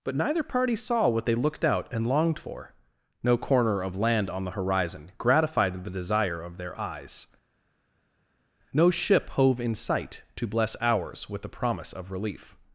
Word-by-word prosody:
"But 135 - -4
neither 300 - +1
party 255 -4 0
saw 230 - +2
what 115 0 -1
they 115 - +4
looked 150 +6 -1
out - - +1
and 115 -1 -1
longed 155 +5 +2
for; - - -11 0.5
no 120 0 +4
corner 115 -6 +2
of 95 0 -5
land 110 -2 +2
on 95 0 -4
the 90 - -6
horizon 95 -4 -2
gratified 120 -9 +3
the 105 - -7
desire 95 -1 -1
of 85 +1 -11
their 90 -1 -9
eyes, - - -5 1.5
no 165 +5 +6
ship 175 +2 +3
hove 130 -2 +3
in 115 -2 -1
sight 115 +2 -2
to 120 - -3
bless 110 +1 0
ours 115 -7 0
with - - -7
the - - -8
promise - - -2
of 95 +1 -10
relief! 100 +2 -7
115 Hz, 175 wpm, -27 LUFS, 95-135 Hz, 1.5 s, no